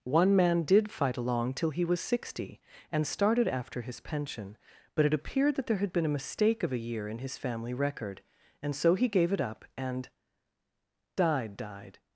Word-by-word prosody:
One 170 +9 +5
man 175 -2 +5
did 210 +6 +5
fight 140 -9 -1
along 120 0 -1
till 160 +5 0
he 175 +3 -1
was 175 0 +1
sixty, 245 -1 -4 0.3
and 155 -1 +1
started 220 +9 +3
after 125 -1 -3
his 120 +1 -9
pension, 120 -9 -6 0.4
but 155 - +5
it 150 - +3
appeared 270 - +1
that 270 - -3
there 225 - +2
had 195 -1 -2
been 170 -3 +2
a 145 -1 +1
mistake 220 - +1
of - - 0
a 125 -2 -1
year 115 -2 -4
in 110 +2 -6
his 135 +1 -6
family 120 -1 -4
record, 125 -8 -3 0.4
and 145 -1 -2
so 170 +5 +5
he 250 +6 +3
gave 185 -6 +3
it 195 - +1
up 110 0 -5
and 130 -1 -4 1.1
died 145 - +1
died. 100 -1 -11
145 Hz, 195 wpm, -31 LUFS, 125-185 Hz, 1.1 s, One